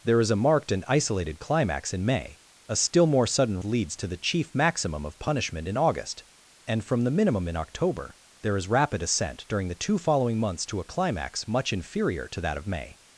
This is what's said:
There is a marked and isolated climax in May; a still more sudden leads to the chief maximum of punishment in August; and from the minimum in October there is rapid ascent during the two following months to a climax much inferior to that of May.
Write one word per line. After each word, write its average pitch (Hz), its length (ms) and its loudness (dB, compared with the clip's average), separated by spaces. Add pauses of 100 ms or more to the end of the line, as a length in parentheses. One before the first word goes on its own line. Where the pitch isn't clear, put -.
There 117 160 6
is 110 120 4
a 113 40 4
marked 139 360 4
and 95 160 0
isolated 98 500 0
climax 107 560 0
in 92 120 -2
May; 110 340 -2 (280)
a 110 80 -2
still - 300 4
more 135 220 4
sudden 110 360 2
leads 104 340 0
to - 100 -6
the 87 100 -4
chief - 380 -2
maximum 92 500 0
of 76 140 -10
punishment 107 480 -4
in 98 100 -4
August; 143 460 -2 (420)
and 110 180 -2
from 120 200 0
the 123 100 0
minimum 151 340 2
in 85 80 -2
October 80 600 -4 (260)
there 101 160 0
is 90 100 -4
rapid 113 360 2
ascent - 440 -4
during 98 200 -2
the 87 100 -4
two 202 220 0
following 127 400 2
months 101 260 -2
to 101 140 -6
a 87 100 -8
climax 113 580 -4
much 123 240 -2
inferior 95 580 -2
to - 120 -6
that 78 160 -2
of 73 80 -8
May. 85 320 -6 (200)